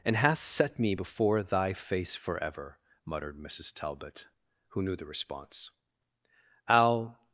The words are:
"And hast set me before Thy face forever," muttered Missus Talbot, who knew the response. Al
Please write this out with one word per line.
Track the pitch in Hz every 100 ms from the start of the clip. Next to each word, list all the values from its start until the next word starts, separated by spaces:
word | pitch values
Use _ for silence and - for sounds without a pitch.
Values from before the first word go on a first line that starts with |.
"And | -
hast | 110 143 156
set | - - 147 -
me | 113
before | 95 90 - 107 107
Thy | 98 95 95
face | 92 - 95 87 -
forever," | - 85 80 76 69 - _ _
muttered | - 78 73 73
Missus | 76 - -
Talbot, | - 76 69 73 - - _ _ _ _
who | 98
knew | 95 87
the |
response. | 76 76 - 69 73 - - _ _ _ _ _ _ _ _ _ -
Al | 117 117 117 113 117 _